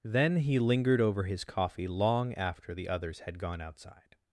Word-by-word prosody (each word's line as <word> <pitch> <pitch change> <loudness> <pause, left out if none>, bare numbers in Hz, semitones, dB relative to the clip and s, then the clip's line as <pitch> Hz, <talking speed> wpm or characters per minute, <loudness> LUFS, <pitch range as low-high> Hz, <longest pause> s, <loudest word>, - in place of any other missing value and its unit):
Then 140 +10 +3
he 145 -4 +3
lingered 125 +1 +4
over 105 -3 +2
his 95 0 -4
coffee 90 -1 -3
long 115 +6 +1
after 90 -3 -5
the 90 +1 -8
others 85 -2 -5
had 85 0 -11
gone 85 -1 -6
outside. 80 -1 -16
100 Hz, 180 wpm, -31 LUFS, 90-125 Hz, -, lingered